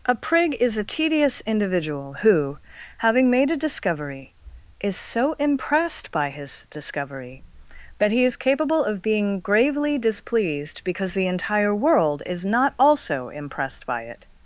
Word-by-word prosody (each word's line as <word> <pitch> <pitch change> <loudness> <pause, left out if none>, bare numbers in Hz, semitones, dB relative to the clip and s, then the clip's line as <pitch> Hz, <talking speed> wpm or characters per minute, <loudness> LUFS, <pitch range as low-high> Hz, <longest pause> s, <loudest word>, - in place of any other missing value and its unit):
A 250 - +3
prig 335 +3 +1
is 235 -3 +1
a - - -2
tedious 305 +2 +2
individual 175 -10 -2
who, 150 -6 +2 0.4
having 250 +3 +3
made 265 +4 +3
a - - +1
discovery, 150 - -2 0.5
is 200 -2 -1
so 265 +7 +2
impressed 295 +2 0
by 145 -3 -2
his 140 -1 -3
discovery 135 -3 -4 0.6
that 210 - +3
he 240 +4 +2
is 250 -1 +3
capable 295 +4 +1
of 210 -5 -4
being 205 -2 0
gravely 285 +9 +1
displeased 205 - -1
because 185 0 -1
the 190 -1 0
entire 205 +3 0
world 205 - +2
is 180 +1 -4
not 250 +6 +2
also 255 - +3
impressed 145 -2 -5
by 120 -2 -4
it. 120 - -15
210 Hz, 145 wpm, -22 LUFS, -, 0.6 s, A